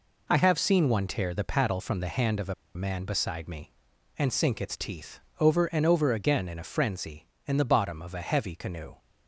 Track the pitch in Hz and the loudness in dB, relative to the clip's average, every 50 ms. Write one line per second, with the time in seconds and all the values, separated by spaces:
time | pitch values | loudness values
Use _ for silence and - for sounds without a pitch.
0 | _ _ _ _ _ - 165 143 180 185 175 - - - 196 185 160 131 117 101 | _ _ _ _ _ 0 2 4 6 4 4 2 2 2 4 4 6 4 4 2
1 | 98 95 - - 95 90 87 98 98 - - 139 131 113 98 92 - - 107 92 | 0 0 -2 -2 -2 0 0 -2 -4 0 0 0 2 2 0 -2 -2 -2 -2 -2
2 | 90 85 - - 123 113 110 98 95 90 92 _ _ _ _ 90 95 98 95 92 | -2 -2 0 0 0 0 0 -2 -2 -4 -6 _ _ _ _ -4 -2 -2 -2 -2
3 | 92 92 98 - - 95 82 82 80 82 85 76 - _ _ _ _ _ _ _ | -2 -2 -2 -2 -2 -4 -4 -6 -8 -8 -10 -10 -12 _ _ _ _ _ _ _
4 | _ _ _ - 147 131 - - - 139 110 - 101 - - - - - 95 80 | _ _ _ -2 -2 0 0 0 0 0 0 -2 -4 -6 -6 -8 -8 -8 -8 -10
5 | - - - - _ _ _ - 156 156 151 175 170 - - 156 151 165 175 156 | -12 -16 -18 -20 _ _ _ 2 4 4 4 4 0 0 0 2 4 4 4 4
6 | 151 139 117 107 95 143 147 117 92 90 85 82 - - - - 139 110 95 - | 4 2 2 2 2 2 2 2 0 -4 -6 -8 -10 -4 -2 0 0 0 0 -4
7 | - 82 76 78 _ _ _ _ _ - 143 139 143 120 139 117 101 92 82 78 | -8 -10 -10 -14 _ _ _ _ _ -2 0 0 4 4 4 2 2 0 -4 -8
8 | 82 87 90 90 82 - 156 143 117 95 85 - - 107 87 82 76 67 - - | -8 -8 -8 -8 -4 0 -2 0 0 -2 -8 -6 -6 -6 -6 -6 -8 -10 -14 -18
9 | _ _ _ _ _ | _ _ _ _ _